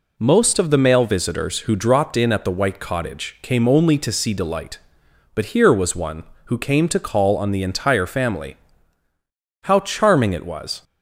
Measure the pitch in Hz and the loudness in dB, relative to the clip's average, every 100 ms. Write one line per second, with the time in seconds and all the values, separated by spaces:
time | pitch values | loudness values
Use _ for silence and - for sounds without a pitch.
0 | _ _ 113 185 233 - 170 143 131 127 | _ _ 2 4 4 0 2 4 6 4
1 | 113 92 - 82 82 - - 104 113 131 | 2 -2 -2 -6 -6 -6 -4 -2 2 2
2 | 151 117 117 104 - 92 98 92 - 87 | 2 0 0 0 -2 -2 -2 -4 -8 -6
3 | 85 - - _ - 123 117 143 165 143 | -6 -10 -14 _ -4 0 4 4 4 2
4 | 120 - 117 95 85 80 67 - _ _ | -2 -4 -4 -4 -6 -6 -10 -18 _ _
5 | _ _ _ - - 233 220 107 90 90 | _ _ _ -8 -4 2 4 4 0 -4
6 | 80 78 - - - 120 - 143 165 190 | -8 -10 -16 -20 -8 -6 0 0 0 -2
7 | - 107 98 101 101 98 95 92 139 123 | -2 0 2 2 0 -2 -4 -4 0 0
8 | 110 135 127 90 69 - _ _ _ _ | -2 -4 -4 -4 -10 -16 _ _ _ _
9 | _ _ _ _ _ _ - 196 - - | _ _ _ _ _ _ 0 0 0 0
10 | 214 170 110 87 87 76 - - _ _ | 4 4 2 -2 -6 -12 -10 -14 _ _